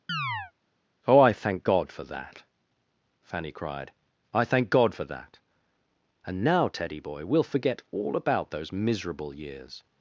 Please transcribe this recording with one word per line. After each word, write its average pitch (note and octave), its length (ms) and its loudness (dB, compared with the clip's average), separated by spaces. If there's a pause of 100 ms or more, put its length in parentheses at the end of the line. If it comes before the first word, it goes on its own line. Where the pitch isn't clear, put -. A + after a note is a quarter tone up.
(1040)
"Oh, B2+ 120 8
I C3 140 8
thank G2 340 -4
God F#2 300 2
for C#2+ 100 -12
that!" C2+ 380 -12 (840)
Fanny D#2+ 280 -8
cried. C#2+ 420 -10 (400)
"I A#2 100 2
thank B2 260 2
God A#2 240 6
for F2+ 140 -8
that! C2+ 320 -14 (880)
And F#2 180 -4
now, D#3 260 4
Teddy D#2 300 -6
boy, D2 280 -8
we'll C#3+ 160 4
forget B2+ 480 -2
all G#2 240 -2
about B2 340 0
those D#2+ 220 -8
miserable F2 600 -2
years. C#2 520 -14 (180)